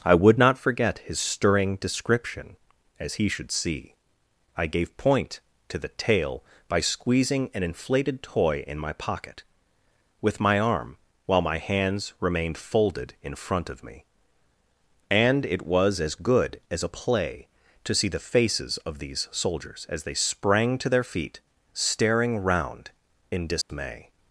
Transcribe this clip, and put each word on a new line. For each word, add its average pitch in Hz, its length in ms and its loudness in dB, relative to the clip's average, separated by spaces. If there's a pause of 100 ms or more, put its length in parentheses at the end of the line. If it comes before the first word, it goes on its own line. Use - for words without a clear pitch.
I 90 120 8
would 107 240 8
not 131 220 6
forget 120 400 0
his - 200 -8
stirring 98 560 2
description, - 800 -4 (440)
as 85 160 -8
he 104 160 0
should - 220 -6
see. 69 440 -6 (600)
I 85 120 -2
gave 85 300 -2
point 131 440 0 (280)
to 85 100 -8
the 73 80 -8
tale 76 560 -2 (260)
by 87 120 0
squeezing 131 760 0
an 98 80 -2
inflated 131 580 -2
toy 78 460 0
in 143 100 -8
my 76 160 -6
pocket, - 500 -8 (760)
with 107 180 0
my 101 200 4
arm, 87 380 -2 (280)
while 92 160 4
my 80 160 -2
hands 98 600 -2
remained 82 400 -2
folded 90 640 -2
in 71 120 -8
front 90 340 -4
of - 140 -14
me; - 220 -18 (1040)
and 127 360 4
it 92 200 -2
was 92 340 2
as 76 160 -2
good 101 440 0 (100)
as - 140 -4
a 85 60 -4
play 87 580 -4 (360)
to - 120 -2
see 104 120 0
the 85 120 -2
faces 107 600 0
of 76 200 -10
these 69 320 -8
soldiers, - 580 -6
as 80 140 -6
they 82 100 -8
sprang 110 640 2
to 131 120 -6
their 127 160 2
feet, - 360 -6 (320)
staring 117 640 0
round 87 540 -2 (400)
in 87 160 -2
dismay. 71 600 -6 (220)